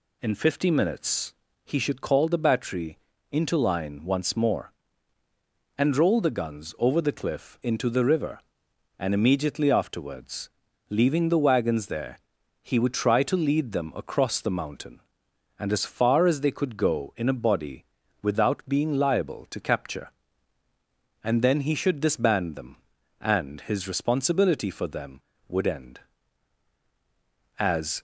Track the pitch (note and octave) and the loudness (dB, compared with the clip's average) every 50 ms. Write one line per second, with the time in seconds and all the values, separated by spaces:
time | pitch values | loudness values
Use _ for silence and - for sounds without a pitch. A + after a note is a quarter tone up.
0 | _ _ _ _ - A2 G#2 - - D#3 - - - F#3 E3 C#3 G#2 E2+ C#2 - | _ _ _ _ -4 -4 -4 2 0 0 0 2 0 2 2 2 2 0 -2 -4
1 | - - - - - - _ _ _ _ _ _ _ - - C3+ - - C3+ - | -6 -4 -4 -4 -6 -10 _ _ _ _ _ _ _ -6 -4 -2 -2 -2 -4 -4
2 | - - C#3 C3+ D#3 D#3+ F3 D#3+ D#3 D3+ C3 B2 - - - F2+ E2 D#2+ D#2 _ | 0 2 2 2 4 2 0 0 2 2 2 2 -2 -6 -6 -6 -6 -6 -10 _
3 | _ _ _ _ _ _ - D3+ E3 - F3 D#3 B2 G2+ F2 E2+ D#2+ D2 D2 C#2+ | _ _ _ _ _ _ -2 -2 0 0 0 2 2 2 0 0 -4 -6 -10 -10
4 | D#2+ F2+ F#2+ F#2 F#2 - - A2+ A2+ A2+ G2 C2+ - - _ _ _ _ _ _ | -4 -2 -2 -2 -2 -4 -2 0 0 0 0 -2 -4 -12 _ _ _ _ _ _
5 | _ _ _ _ _ _ _ _ _ _ _ _ _ _ _ - C#3 D3 C3 C3 | _ _ _ _ _ _ _ _ _ _ _ _ _ _ _ 0 0 2 4 4
6 | E3 F#3 A3 A#3 F3+ D#3+ A#2 G2 E2 D#2 D2+ D2 D#2 E2 - - A#2 B2+ C#3 E3+ | 4 4 2 2 0 0 -2 -2 -6 -6 -8 -12 -14 -14 -4 0 0 2 2 2
7 | D3+ D3 C#3+ - - F2 D#2+ - - - - _ - B2 A2+ A2 - B2 A#2 B2+ | 0 -2 -4 -2 -4 -4 -4 -4 -10 -18 -20 _ -4 -2 -2 0 -2 0 0 2
8 | B2 B2+ D#3+ D3 G#2 C2+ - - _ _ _ _ _ _ _ _ _ _ _ - | 2 2 2 0 0 -6 -8 -12 _ _ _ _ _ _ _ _ _ _ _ -6
9 | F#2 F#2+ G2+ G2+ A2 B2+ C#3 C3+ C#3+ D3+ C#3 - D3+ C#3+ B2+ G#2 F2+ - - F2+ | -2 0 2 4 4 4 4 4 2 -4 -2 0 2 2 2 2 0 -2 -10 -10
10 | D2 C#2+ C#2 C2 C2+ - - - - - _ _ _ _ _ _ _ _ G#2+ G#2+ | -10 -10 -12 -12 -14 -14 -14 -14 -14 -16 _ _ _ _ _ _ _ _ 0 2
11 | A#2+ C3 C#3+ E3+ E3+ E3 E3+ D#3+ C#3+ C#3 C3 B2+ A2+ A#2 A#2 A2+ G#2 - E2 D2+ | 2 2 2 2 2 2 2 4 4 4 4 4 2 2 0 0 -2 -4 -6 -6
12 | C#2 B1 - _ _ _ _ _ _ _ _ _ _ - C3 A#2 A#2 B2+ B2 - | -6 -8 -12 _ _ _ _ _ _ _ _ _ _ -2 0 2 2 0 -2 0
13 | - B2+ A2+ B2+ C#3 - F#3+ F#3 D#3+ C#3+ D3+ D#3 C#3+ A#2 G2 F2+ D#2+ D#2+ - - | 2 4 4 4 2 2 0 0 2 2 2 0 -2 -2 -4 -4 -4 -4 -8 -10
14 | - - - - C3+ A#2+ - - - G#2+ F#2 F2+ D#2+ D2 D2 - - - A#1+ - | -10 -4 0 0 0 0 -2 -4 -2 -2 -2 -2 -4 -6 -10 -14 -16 -18 -18 -20
15 | _ _ _ _ _ _ _ _ _ _ _ - G#2 G2 G#2 G2+ - - - - | _ _ _ _ _ _ _ _ _ _ _ -6 -2 -2 0 -2 -2 -6 0 2
16 | A#2+ A#2+ C3 D#3 F3+ F3+ D#3+ C#3 C#3 C#3+ - - D3 C3 A2+ G2+ G#2+ F2+ D#2+ D2 | 4 4 4 4 4 2 2 2 0 -2 0 -2 -6 -4 -2 0 2 2 2 0
17 | C#2 - _ - A#2 B2+ C3+ A#2+ A2 A#2 G#2 E2+ D2+ C#2+ C2 A#1 _ _ _ _ | -4 -8 _ -4 -2 -2 -2 0 2 2 2 2 0 -8 -10 -12 _ _ _ _
18 | _ _ _ _ - G#2 G#2 A2 G#2 A#2 C#3 - _ C3 C3+ C#3+ D3+ D#3 D3 C3+ | _ _ _ _ -4 -2 2 2 2 2 0 -2 _ -2 0 0 0 0 0 0
19 | C#3 C#3 B2+ G2 D#2 C2+ - A#1 B1+ _ - G#2 - - A#2+ - _ - - - | 2 2 2 0 0 -4 -8 -12 -12 _ -14 -8 0 0 0 0 _ -12 -12 -12
20 | - - _ _ _ _ _ _ _ _ _ _ _ _ _ _ _ _ _ _ | -12 -14 _ _ _ _ _ _ _ _ _ _ _ _ _ _ _ _ _ _
21 | _ _ _ _ - A2 A#2 A#2 A#2 B2+ C#3 D3+ C3+ D3 D#3+ - - F#3+ E3+ C#3+ | _ _ _ _ -2 0 2 4 4 4 2 2 0 -2 -4 0 0 -2 0 2
22 | D3 D#3 - - A#2 A2+ G#2+ F#2+ F2+ E2+ D2+ D2 B1+ B1+ - _ _ _ _ _ | 0 -2 0 2 2 2 2 2 0 -4 -6 -10 -12 -14 -18 _ _ _ _ _
23 | _ _ _ _ A2 A2 G#2+ F#2+ D2 C#2 D2 D#2 - - G#2+ G2 F#2 F#2+ F#2 - | _ _ _ _ 0 0 0 0 0 -4 -12 -14 -4 -4 -4 -4 -2 -6 -6 -4
24 | - - B2 C3+ - - E3+ E3 G3+ F#3+ D#3 - - G2 - - F#2+ D#2+ D2 D#2 | 0 0 0 0 0 0 2 2 4 2 2 0 -2 -6 -4 -4 -6 -4 -4 -8
25 | C#2+ C#2 C2+ C2 _ _ _ _ _ _ F2 F#2+ F#2+ G2 D#2+ C#2 B1+ B1 - - | -10 -10 -16 -18 _ _ _ _ _ _ -2 0 0 0 -2 -2 -10 -16 -20 -20
26 | _ _ _ _ _ _ _ _ _ _ _ _ _ _ _ _ _ _ _ _ | _ _ _ _ _ _ _ _ _ _ _ _ _ _ _ _ _ _ _ _
27 | _ _ _ _ _ _ _ _ _ _ _ - G#2+ F#2+ F2 D#2+ D#2+ D2+ - - | _ _ _ _ _ _ _ _ _ _ _ 0 0 2 2 0 -2 -4 -6 -6